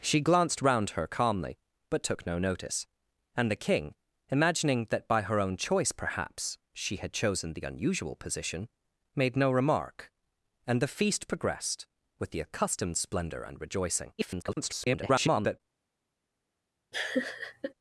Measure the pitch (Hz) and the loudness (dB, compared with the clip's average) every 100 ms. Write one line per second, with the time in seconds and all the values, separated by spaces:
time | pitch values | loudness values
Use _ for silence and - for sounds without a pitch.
0 | - 156 147 175 170 - 135 120 101 - | 4 4 6 6 4 4 4 4 2 -2
1 | 80 - 120 98 69 - _ _ _ 156 | -4 2 2 2 -2 -8 _ _ _ -4
2 | - - - 85 95 92 - - - _ | -2 -2 0 0 2 0 -4 -6 -8 _
3 | _ _ _ - 117 104 - 160 76 - | _ _ _ -2 0 0 2 0 0 -14
4 | _ _ _ 139 165 165 151 123 110 107 | _ _ _ 4 4 4 2 2 0 -2
5 | - 113 95 107 95 92 - 190 143 - | 2 0 4 2 2 0 0 2 2 -2
6 | - - - - - - _ - - 95 | -4 -4 -6 -6 -8 -8 _ -10 -6 -6
7 | 90 - 110 90 82 76 69 65 131 185 | -6 0 0 0 -4 -6 -8 -2 0 0
8 | 76 64 - - - 82 110 _ _ _ | -4 -8 -6 -6 -4 -6 -8 _ _ _
9 | _ - 127 131 135 127 139 120 65 - | _ 0 0 2 2 4 4 2 -2 -12
10 | - _ _ _ _ _ - 120 139 - | -20 _ _ _ _ _ -2 0 0 0
11 | 208 - - 170 98 - - - - _ | 0 0 -4 -2 -2 -2 -6 -6 -10 _
12 | _ _ - 82 76 - 208 - 92 82 | _ _ -6 -4 -6 -2 -2 0 -2 -2
13 | - 92 82 65 53 69 78 98 90 - | -2 -2 -2 -6 -10 -12 -4 -2 0 -2
14 | 64 - - 90 - - - - - 131 | -4 -6 -6 -4 -4 -4 -4 -2 0 0
15 | - 131 - 120 104 - _ _ _ _ | 2 4 6 4 2 -2 _ _ _ _
16 | _ _ _ _ _ _ _ _ _ - | _ _ _ _ _ _ _ _ _ -8
17 | - 262 - - - - 277 - | -2 -2 -4 -10 -14 -10 -12 -10